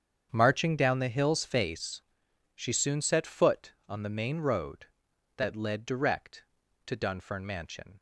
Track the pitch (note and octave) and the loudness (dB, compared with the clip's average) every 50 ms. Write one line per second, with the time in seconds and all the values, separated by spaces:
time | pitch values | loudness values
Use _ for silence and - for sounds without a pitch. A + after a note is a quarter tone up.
0 | _ _ _ _ _ _ - A2+ A#2 C3 C#3 - - E3 D#3+ C#3+ C#3 C3 C3 C3 | _ _ _ _ _ _ 2 4 6 6 6 4 0 -2 2 2 2 2 2 2
1 | C3 B2 A2 C3 C#3+ D3 D#3+ D#3 - - - B2 G2+ E2 E2 - - - - - | -2 -2 0 0 2 2 2 0 -2 0 0 0 0 0 -2 -8 -10 -10 -12 -14
2 | _ _ _ _ _ _ _ _ _ _ _ - - C3 A#2 - - C#3+ C#3+ D3+ | _ _ _ _ _ _ _ _ _ _ _ -8 -4 -2 0 0 0 0 0 0
3 | - - E3 D#3+ - - - - F3+ D#3+ - - - - _ _ _ - G2 G#2+ | 0 2 2 2 0 -2 2 6 6 6 6 2 -6 -20 _ _ _ -10 -8 -6
4 | G#2 G#2 G#2 G#2+ A2+ B2 D3+ E3+ D#3 C#3 A#2 F#2 D2+ C#2+ - _ - _ _ _ | -6 -4 -4 -4 -4 -4 -4 -2 0 0 0 0 -2 -6 -10 _ -20 _ _ _
5 | _ _ _ _ _ _ _ - G#2+ G2+ - G#2+ G#2+ G#2+ G#2 G#2+ A2 - C3+ B2+ | _ _ _ _ _ _ _ -4 -4 -4 -2 -4 -4 -4 -4 -4 -4 -6 -4 0
6 | D3 C3 G2 - _ - - - _ _ _ _ _ _ _ _ _ - B2+ A2 | 0 0 0 0 _ -20 -20 -20 _ _ _ _ _ _ _ _ _ -8 -4 -2
7 | A2+ G2+ F#2+ F#2 - - G2+ F#2+ F#2+ G2+ G2+ F2 D#2+ - - - - - G2 G2+ | -2 -2 -2 -4 -8 -8 -8 -8 -6 -6 -8 -8 -8 -10 -14 -16 -16 -18 -20 -20